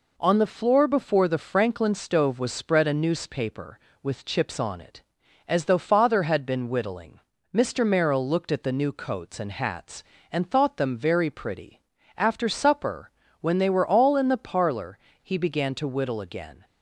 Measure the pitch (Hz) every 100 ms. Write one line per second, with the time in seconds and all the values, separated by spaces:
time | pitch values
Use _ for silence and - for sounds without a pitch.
0 | _ _ 170 208 214 - 233 262 285 269
1 | - 202 180 156 - 190 233 226 220 202
2 | - 165 139 127 123 - - 160 151 147
3 | 165 165 - - 110 - 85 - _ _
4 | 135 131 - - - - 113 90 - -
5 | _ _ _ _ - 170 156 180 - 208
6 | 233 214 160 151 135 131 120 123 104 90
7 | 82 - _ _ _ 196 254 - 220 190
8 | 160 135 131 170 - 147 135 131 147 139
9 | - 101 85 - 104 92 120 87 - -
10 | _ _ _ 170 175 262 277 - 135 120
11 | 151 170 160 - 117 90 92 _ _ _
12 | _ - 214 - 233 - 285 285 117 80
13 | - _ _ _ 160 180 190 185 - 214
14 | 269 285 262 262 - 185 175 117 87 104
15 | _ _ _ 190 165 147 135 131 147 131
16 | 127 110 92 98 76 71 _ _